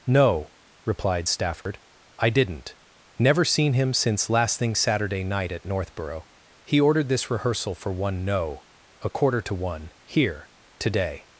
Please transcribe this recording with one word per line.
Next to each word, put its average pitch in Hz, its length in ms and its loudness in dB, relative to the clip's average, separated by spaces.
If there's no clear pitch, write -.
"No!" 123 440 4
replied 92 460 -2
Stafford. - 540 -4
"I 117 100 4
didn't. 104 460 -2
Never 147 260 4
seen 147 300 2
him 131 200 2
since - 360 0
last 113 300 2
thing 117 160 -2
Saturday 104 500 0
night 95 280 -2
at 85 120 -10
Northborough. 85 640 -6
He 143 160 2
ordered 147 280 4
this 127 220 -2
rehearsal 110 440 -2
for - 180 -6
one 92 320 -2
no, 87 400 -2
a - 80 -6
quarter 123 340 2
to - 120 -6
one, 85 400 -6
here, 90 460 -2
today. 92 500 -4